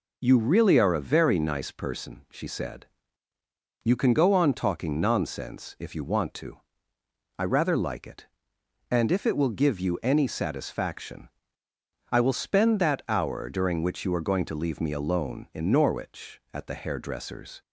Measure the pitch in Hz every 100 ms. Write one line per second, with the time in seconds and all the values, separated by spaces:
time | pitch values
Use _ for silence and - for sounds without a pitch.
0 | _ _ 123 127 113 196 220 139 98 82
1 | 67 151 160 90 78 73 - - 69 60
2 | - 58 _ - 73 - 62 57 - _
3 | _ _ _ _ _ _ _ _ 113 123
4 | 131 120 180 196 160 123 110 82 82 73
5 | 101 113 82 - 58 55 - - 82 80
6 | 71 107 85 - 64 - _ _ _ _
7 | _ _ _ - 92 131 165 151 80 64
8 | - - - _ _ _ _ _ _ 120
9 | 113 190 247 143 139 98 143 95 92 87
10 | 123 151 135 - 82 69 - - 90 -
11 | - - 60 _ _ _ _ _ _ _
12 | _ 123 123 127 - 196 226 214 170 139
13 | - 107 76 58 60 92 92 82 85 -
14 | 98 87 82 95 85 76 82 78 78 73
15 | 73 87 69 57 - 82 82 135 139 64
16 | - - - - _ 71 - - 82 69
17 | 69 62 - 57 52 - _